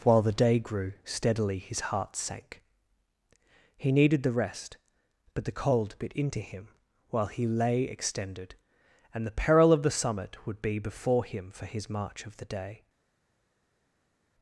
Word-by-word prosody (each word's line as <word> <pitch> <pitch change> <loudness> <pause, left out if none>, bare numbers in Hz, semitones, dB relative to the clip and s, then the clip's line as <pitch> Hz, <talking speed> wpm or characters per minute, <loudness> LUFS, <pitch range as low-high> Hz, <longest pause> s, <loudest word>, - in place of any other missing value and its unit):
While 115 -4 +7
the 110 - +2
day 115 +2 +5
grew 100 -4 -4
steadily 110 -5 0
his 100 +2 -5
heart - - -3
sank. - - -6 1.1
He 135 - 0
needed 145 +1 +6
the 130 -2 +2
rest, 115 -5 -4 0.6
but - - -4
the - - -7
cold 110 -3 +1
bit - - -7
into 145 -4 -2
him 100 0 -11 0.4
while 110 -4 0
he 115 +4 -3
lay 115 +2 +2
extended, 95 -6 -5 0.6
and 115 0 -5
the 110 - -6
peril 160 +7 +7
of 155 -2 +6
the 150 - +3
summit 110 -10 -3
would 110 -2 -8
be 105 -1 -1
before 115 +3 0
him 95 -5 -10
for - - -12
his 110 -2 -8
march 105 +1 -7
of 105 -1 -15
the - - -13
day. 105 +1 -9
110 Hz, 160 wpm, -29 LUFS, 105-120 Hz, 1.1 s, While